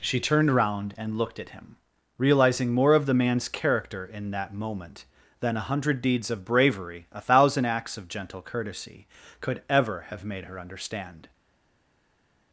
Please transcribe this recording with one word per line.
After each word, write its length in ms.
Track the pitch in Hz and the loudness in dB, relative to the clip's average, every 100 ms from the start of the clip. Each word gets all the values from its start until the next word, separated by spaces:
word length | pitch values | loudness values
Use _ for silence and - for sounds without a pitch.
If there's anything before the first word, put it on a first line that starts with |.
She 160 | - 127 | -2 -2
turned 340 | - 151 156 | 2 2 4
round 420 | 127 107 101 101 104 | 4 2 -2 -6 -6
and 180 | 110 | -6
looked 240 | 110 110 - | -2 -4 -4
at 120 | 92 | -14
him; 240 | - - - _ _ _ - | -16 -20 -20 _ _ _ 0
realizing 560 | 135 143 127 127 123 | 4 6 6 4 0
more 220 | 120 139 | 4 6
of 100 | 151 | 6
the 80 | 139 | 4
man's 340 | 127 123 123 - | 2 4 0 -2
character 560 | - 156 120 - 98 | -4 0 0 -2 -12
in 280 | 92 107 101 | -10 -8 -6
that 200 | 98 98 | -6 -6
moment 540 | 101 110 101 85 - - _ _ _ | -6 -6 -8 -10 -18 -20 _ _ _
than 140 | 120 | -2
a 120 | 113 101 | -2 -2
hundred 340 | 143 143 131 | -2 0 0
deeds 300 | 127 123 104 | 0 0 -2
of 120 | 110 | -6
bravery, 640 | 92 123 135 101 87 87 - | 0 4 4 2 -10 -14 -14
a 100 | 104 | -10
thousand 460 | - 127 143 143 | 4 6 6 2
acts 320 | 120 113 - - | -2 -2 -6 -14
of 100 | 87 | -10
gentle 340 | 104 92 92 | -10 -10 -12
courtesy, 680 | - 120 104 87 - - _ - - - | -8 -8 -8 -10 -14 -18 _ -20 -20 -8
could 200 | - 123 - | -6 -6 2
ever 360 | 139 113 90 - | 2 2 -4 -8
have 140 | 104 | -10
made 220 | 104 95 | -8 -8
her 120 | 85 92 | -10 -12
understand. 680 | 90 95 - 107 90 82 - _ _ _ _ _ _ _ _ _ _ _ _ | -12 -12 -8 -8 -8 -14 -20 _ _ _ _ _ _ _ _ _ _ _ _